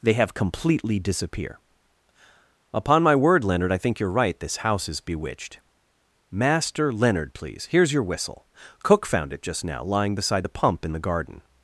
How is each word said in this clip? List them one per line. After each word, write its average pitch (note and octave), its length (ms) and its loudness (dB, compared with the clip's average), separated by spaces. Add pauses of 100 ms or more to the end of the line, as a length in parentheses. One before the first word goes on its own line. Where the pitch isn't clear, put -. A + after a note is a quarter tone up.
"They A2+ 120 4
have A2+ 200 2
completely A2 640 0
disappear. F2+ 600 -4 (1120)
Upon D3 300 2
my D#3 120 6
word, D3 280 4
Leonard, F2+ 280 2
I F#2+ 60 2
think A2+ 220 -2
you're G2 120 -2
right, G#2 280 0
this - 180 -8
house G#2+ 320 -2
is D2+ 120 -8
bewitched." D#2 580 -8 (720)
"Master D3 640 0
Leonard, G2+ 400 2
please, - 360 -12
here's E3 220 4
your C#3+ 120 0
whistle. - 420 -6 (380)
Cook G#3 220 4
found D2+ 280 -2
it C#2+ 80 -10
just - 220 -6
now C#2 200 -6
lying G2+ 320 0
beside F#2+ 300 -2
the F2+ 80 -6
pump G#2+ 340 0
in E2 80 -4
the D#2+ 80 -4
garden." E2+ 440 -4 (200)